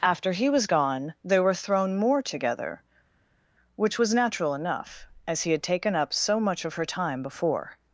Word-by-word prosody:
After 180 +1 +3
he 235 +10 +1
was 285 -5 +4
gone 145 -5 +1
they 190 0 +4
were 190 0 +4
thrown 190 0 0
more 265 +7 +3
together, 140 - -4 0.9
which 215 +2 0
was 235 -1 +3
natural 205 -12 +1
enough, 170 +5 -6 0.2
as 165 -1 0
he 165 - 0
had 155 -2 +2
taken 180 +3 0
up 150 -3 0
so 210 +1 +2
much 190 -6 -1
of 160 - -5
her 165 -1 -3
time 160 -7 -3
before. 140 +5 -3
180 Hz, 180 wpm, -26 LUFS, 160-210 Hz, 0.9 s, was